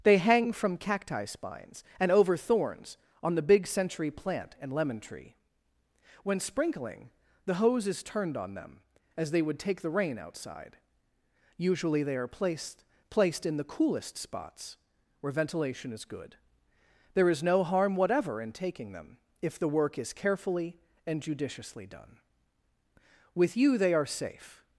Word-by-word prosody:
They 205 -2 +10
hang 230 +4 +6
from 205 -4 -1
cacti 200 +2 -3
spines - - -12 0.2
and 185 -1 +3
over 190 -2 +7
thorns 230 +7 -1 0.2
on 170 +1 0
the 160 - +1
big 200 +3 +7
century 175 -6 -1
plant 185 +5 -6
and 140 -2 -9
lemon 145 -7 -1
tree. 65 -11 -15 0.9
When 200 -1 0
sprinkling, 295 - -3 0.4
the 185 - 0
hose 230 +2 +3
is 190 - -2
turned 200 - -3
on 100 +2 -7
them, 95 - -15 0.4
as 160 -2 -2
they 170 -1 +4
would 155 -2 -2
take 195 0 -3
the 165 - -3
rain 175 - 0
outside. - - -13 0.8
Usually 170 -4 +1
they 140 -1 -2
are 125 -1 -3
placed 165 +2 -5 0.2
placed 190 -6 +2
in 160 -3 -1
the 145 - -4
coolest 315 - -1
spots, - - -10 0.4
where 140 0 -5
ventilation 150 -5 -2
is 110 - -10
good. - - -14 0.8
There 185 -2 +6
is 165 -3 +2
no 180 +2 +4
harm 190 +2 +2
whatever 190 - +2
in 110 0 -8
taking 175 - -7
them 90 +7 -16 0.2
if 165 -3 -4
the 170 - 0
work 150 -1 +1
is 115 - -5
carefully 185 -3 -2 0.3
and 155 -1 -2
judiciously 140 -8 -7
done. 95 - -20 1.1
With 175 +3 +3
you 265 0 +6
they 185 -3 +4
are 150 -3 +3
safe. - - -8
175 Hz, 155 wpm, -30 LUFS, 145-195 Hz, 1.1 s, They